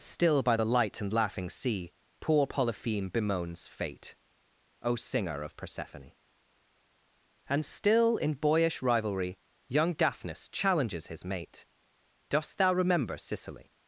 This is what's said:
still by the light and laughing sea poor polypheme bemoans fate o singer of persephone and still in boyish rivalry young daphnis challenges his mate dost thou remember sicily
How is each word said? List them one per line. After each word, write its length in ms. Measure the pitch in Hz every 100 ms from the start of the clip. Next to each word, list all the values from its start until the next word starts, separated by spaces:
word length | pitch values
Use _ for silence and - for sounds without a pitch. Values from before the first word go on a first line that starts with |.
still 400 | - - 170 143
by 160 | 123
the 100 | 113
light 360 | 110 123 110 -
and 120 | 101
laughing 360 | 113 104 - 90
sea 420 | - 127 101 87 _ _ _
poor 260 | - 151 139
polypheme 640 | - 120 110 117 104 95
bemoans 560 | 113 104 95 87 85 -
fate 480 | - 80 65 - - _ _ _ _ _ _
o 140 | 120
singer 480 | 120 - 123 92 73
of 140 | 76 -
persephone 560 | - - 80 73 67 _ _ _ _ _ _ _ _ _ _ _ _ _ -
and 160 | 143
still 520 | 151 - 202 226 233 233
in 180 | 147
boyish 460 | 143 151 160 165 -
rivalry 580 | 127 120 107 95 90 90 _ _ _
young 280 | 127 170
daphnis 540 | 165 151 - 85 78 -
challenges 580 | - 196 175 117 85 -
his 180 | 80
mate 400 | 92 95 82 - - _ _ _ _ _ _
dost 300 | 147 151 -
thou 140 | 190
remember 440 | 180 180 175 101 76
sicily 560 | - 104 - 64 - _